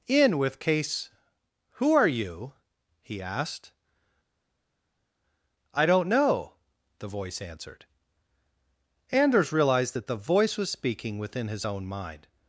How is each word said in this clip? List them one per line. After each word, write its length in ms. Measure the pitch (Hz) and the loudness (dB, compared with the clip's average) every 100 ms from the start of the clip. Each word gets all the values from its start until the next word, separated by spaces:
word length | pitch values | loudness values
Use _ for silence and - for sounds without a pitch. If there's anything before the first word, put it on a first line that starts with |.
| - | 2
In 300 | 277 277 156 | 4 4 4
with 220 | 135 - | 0 -2
case 500 | - 156 147 - - _ _ _ _ _ _ | -2 0 -2 -8 -10 _ _ _ _ _ _
"Who 180 | - 285 | -2 4
are 140 | 311 202 | 4 4
you?" 460 | 120 98 82 127 _ _ _ _ _ | 0 -4 -6 -12 _ _ _ _ _
he 200 | - 104 | -10 -8
asked. 520 | 92 107 156 - - _ _ _ _ _ _ _ _ _ _ _ _ _ _ _ _ _ _ _ _ | -4 -4 -4 -8 -18 _ _ _ _ _ _ _ _ _ _ _ _ _ _ _ _ _ _ _ _
"I 120 | 139 | 0
don't 240 | 160 185 175 | 4 4 4
know," 460 | 240 285 117 78 _ _ _ _ _ | 2 2 0 -4 _ _ _ _ _
the 80 | 104 | -8
voice 340 | 101 95 - | -6 -6 -8
answered. 440 | 90 80 - - - _ _ _ _ _ _ _ _ _ _ _ _ | -12 -12 -16 -18 -20 _ _ _ _ _ _ _ _ _ _ _ _
Anders 400 | 254 285 240 160 | 2 4 4 2
realized 440 | 156 143 127 127 | 2 4 4 0
that 140 | 123 107 | -4 -6
the 80 | 113 | -6
voice 420 | 107 185 - - | 0 2 2 -2
was 120 | 202 | -6
speaking 500 | - 131 107 113 104 | -4 -6 -4 -6 -6
within 280 | 107 127 110 | -6 -6 -6
his 180 | 107 | -4
own 220 | 107 101 95 | -6 -6 -6
mind. 420 | 98 87 78 _ _ | -8 -10 -14 _ _